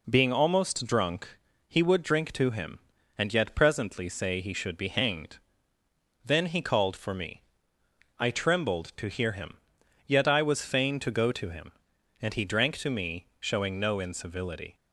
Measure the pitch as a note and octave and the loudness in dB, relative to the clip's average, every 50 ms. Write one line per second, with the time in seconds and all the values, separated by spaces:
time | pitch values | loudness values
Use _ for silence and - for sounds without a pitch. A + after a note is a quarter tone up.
0 | _ - A2+ C3 C3 B2+ B2+ B2 D3 E3 F3+ F#3+ F#3+ - - - B2 A2 A#2+ A2+ | _ 4 6 6 6 6 4 4 4 4 4 2 2 0 -4 -6 -2 0 2 2
1 | A2 G2+ E2+ - - - - _ _ _ _ _ _ _ - E3 E3+ E3+ F#3 F#3 | 2 0 -2 -6 -10 -14 -18 _ _ _ _ _ _ _ 2 2 4 4 4 2
2 | D#3 - D3+ D#3 D#3 - - - C3+ B2+ A2 G#2+ D#2+ - - - _ _ _ _ | 2 2 0 0 0 -4 0 0 0 0 0 -2 -8 -8 -12 -16 _ _ _ _
3 | _ _ _ - G#2 G#2 G2 A2+ A2 - - - D3+ D3+ D3+ - A#2+ F#2+ - - | _ _ _ -4 -4 2 4 2 2 2 4 4 6 6 6 2 -4 -4 -4 -6
4 | F2+ F2 - - G2+ F#2 F#2 F#2 F2+ G2+ F#2 - - G2+ E2+ - G2 F#2 - - | -8 -8 -6 -4 -2 -2 -2 -2 -4 -6 -6 -6 -6 -6 -6 -4 -6 -2 0 0
5 | C3 A#2 F#2 D#2 D2 - - - _ _ _ _ _ _ _ _ _ _ _ _ | 0 0 -2 -4 -10 -14 -18 -20 _ _ _ _ _ _ _ _ _ _ _ _
6 | _ _ _ _ _ - C#3+ D#3+ F3+ E3+ E3 F3+ - - B2+ A2 G2 F#2+ F#2 - | _ _ _ _ _ 2 2 2 2 0 -2 -4 0 2 2 4 4 2 0 -4
7 | - G#2 F#2+ F#2 E2+ - - - _ _ _ _ _ _ _ _ _ _ _ _ | -6 -6 -6 -4 -6 -10 -10 -18 _ _ _ _ _ _ _ _ _ _ _ _
8 | _ _ _ - B2+ A#2+ - - - E3 F3 F3+ D#3+ A2+ F2+ E2 E2 - _ - | _ _ _ -2 -2 0 0 0 2 2 2 2 2 -2 -2 -2 -4 -8 _ -8
9 | - G#2 - - A#2 A2+ F#2+ G2 E2+ D2 - _ _ _ _ _ _ _ _ _ | -8 -6 -2 -2 -2 -2 -2 -4 -10 -12 -14 _ _ _ _ _ _ _ _ _
10 | _ - C#3 C#3 C#3 D3 C#3+ D3+ D#3 D3 D3 - - - - C3 C3 C3+ C#3+ C#3 | _ 2 2 4 4 4 2 2 2 2 0 -2 -2 -2 0 0 0 0 -2 -2
11 | - B2+ A2 A2+ A2+ A#2+ B2 - G#2+ F2+ E2+ D#2 - - _ _ _ _ _ _ | -4 -2 0 2 0 0 0 -2 -8 -8 -8 -10 -14 -16 _ _ _ _ _ _
12 | _ _ _ _ - A2 - - G#2 F#2 G#2+ G#2+ A#2+ D3 E3 - - D3 C3 G#2+ | _ _ _ _ -6 -4 -2 -4 -4 0 2 2 2 2 0 -4 -4 -2 -2 -2
13 | F2+ E2 E2 F2 - _ _ _ - - - G#2 G2 G2 F#2+ F#2+ G#2 G#2+ G#2 G2 | -4 -4 -8 -10 -12 _ _ _ -6 -2 -2 0 0 -2 -2 -2 0 0 0 0
14 | F#2 F2+ F2 - - F2 E2+ F#2 F#2 F2+ D#2+ - - E2 _ _ _ _ | -4 -6 -8 -8 -10 -8 -6 -6 -6 -6 -8 -10 -12 -14 _ _ _ _